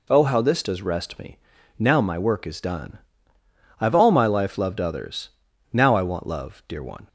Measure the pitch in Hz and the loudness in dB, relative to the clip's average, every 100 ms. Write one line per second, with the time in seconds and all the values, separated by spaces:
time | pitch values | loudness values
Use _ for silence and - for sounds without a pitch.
0 | _ 135 139 123 123 170 - 92 95 85 | _ 4 4 2 0 0 -4 -4 -4 -4
1 | - - - - _ _ _ - 113 151 | -6 -16 -18 -20 _ _ _ -2 2 4
2 | 98 85 107 104 - 80 92 85 62 - | 2 0 -2 -2 -6 -8 -6 -6 -10 -18
3 | _ _ _ _ _ _ _ _ 113 170 | _ _ _ _ _ _ _ _ 0 4
4 | 233 156 110 104 98 - 95 110 87 73 | 6 4 4 2 -2 -2 -4 -2 -6 -6
5 | 50 - - _ _ _ _ 117 135 107 | -10 -12 -14 _ _ _ _ 2 4 4
6 | 92 87 - 78 67 - - 76 64 50 | 0 -4 -6 -8 -10 -16 -12 -12 -10 -14
7 | - | -18